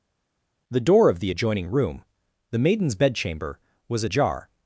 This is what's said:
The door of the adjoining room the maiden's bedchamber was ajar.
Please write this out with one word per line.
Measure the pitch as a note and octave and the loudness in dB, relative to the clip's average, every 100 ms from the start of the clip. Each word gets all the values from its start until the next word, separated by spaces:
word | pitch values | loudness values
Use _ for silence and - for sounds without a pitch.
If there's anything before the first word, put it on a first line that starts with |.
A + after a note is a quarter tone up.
| _ _ _ _ _ _ _ | _ _ _ _ _ _ _
The | B2 | -2
door | A#2 G#3 F#3 | 4 6 6
of | F2 | 2
the | F#2 | -4
adjoining | F2+ A2 G#2 F2 | -2 -2 -2 -2
room | B2+ G#2+ C2+ _ _ _ _ _ | -2 -2 -6 _ _ _ _ _
the | A2+ | 0
maiden's | C#3+ A3 E3+ F#2+ | 0 2 -2 0
bedchamber | C#3 A2+ - D#2+ D#2 C2+ _ _ _ | 0 0 -8 -6 -8 -10 _ _ _
was | A#2 | -4
ajar. | G#2+ C#3 A#2 C2+ - _ | -2 0 0 -2 -10 _